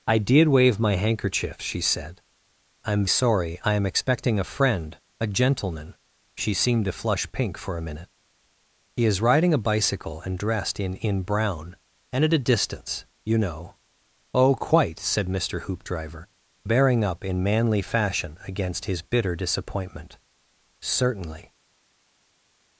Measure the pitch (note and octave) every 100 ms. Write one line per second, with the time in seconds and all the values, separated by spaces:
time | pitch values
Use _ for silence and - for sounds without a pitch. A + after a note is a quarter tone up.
0 | - A2+ G2+ C#3 D#3+ C3+ B2+ G#2 A2 F#2
1 | G#2+ A2+ G2 - E2 - - F2+ - -
2 | D#2+ F2 _ _ _ _ _ _ - G#2
3 | G2 - B2 G#2 E2 E2 G#2+ G#2 G2 -
4 | - B2 B2+ G#2+ F2+ - C3+ G2 D#2 -
5 | _ _ A2+ G2+ B2+ C#3 F#2+ D#2+ D#2+ -
6 | _ _ _ - - G2 B2 A#2+ G2 -
7 | A2+ G2 - - A2+ - - E2+ D#2+ D2+
8 | E2+ _ _ _ _ _ _ _ _ -
9 | A2+ F#2+ A#2 C#3+ F3 D#3 G#2+ G#2+ - G2
10 | - D#2 - F#2 G#2 A2 - - F#2+ F#2
11 | A2 G2 F#2 G#2 A2 E2+ E2 - _ _
12 | _ B2+ D#3 D#3 B2 A#2 - - - -
13 | - _ - A2+ G2 D2 - - _ _
14 | _ _ _ B2 C3 C3+ - E3 G2+ E2
15 | - - F#2+ F#2 - F2 - F2+ - E2
16 | D#2+ D#2 E2+ _ _ _ G2+ A#2 C3+ A#2+
17 | G#2 F2 F#2+ F#2 F#2+ A2 A#2 G#2+ F#2+ A#2
18 | G#2 - D2+ D2+ - F#2+ F#2 F2+ - F2
19 | - A#2+ G2+ E2+ F2+ - - G2 F#2+ D#2+
20 | D#2+ - _ _ _ _ _ _ - -
21 | B2+ G#2 E2+ D#2 - _ _ _ _ _
22 | _ _ _ _ _ _ _